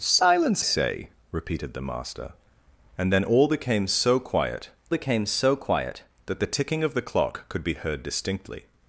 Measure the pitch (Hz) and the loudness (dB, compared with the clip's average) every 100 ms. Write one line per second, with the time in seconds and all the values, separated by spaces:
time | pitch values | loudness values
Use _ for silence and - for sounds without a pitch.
0 | - - 180 180 311 202 - - 64 50 | 2 4 6 6 4 2 0 0 0 -2
1 | - _ _ 85 - 80 73 60 65 62 | -10 _ _ -6 -4 -4 -4 -6 -6 -6
2 | 60 - 64 - _ _ _ _ - - | -8 -10 -12 -14 _ _ _ _ -16 -2
3 | 92 95 - 120 147 151 123 107 95 - | 2 2 4 6 6 2 0 0 0 0
4 | 123 127 127 87 64 58 - _ _ 165 | 2 2 2 0 0 -4 -12 _ _ -4
5 | 135 113 101 - 131 139 - 82 64 - | 0 0 0 0 2 0 0 -2 -2 -10
6 | - _ - 92 101 - 139 160 156 127 | -20 _ -10 -4 -2 -2 -2 0 0 -2
7 | 117 92 67 - - 85 80 76 82 73 | 0 0 0 -4 -8 -4 -4 -4 -4 -4
8 | 71 - - 95 - - - _ | -6 -6 -4 -6 -8 -16 -16 _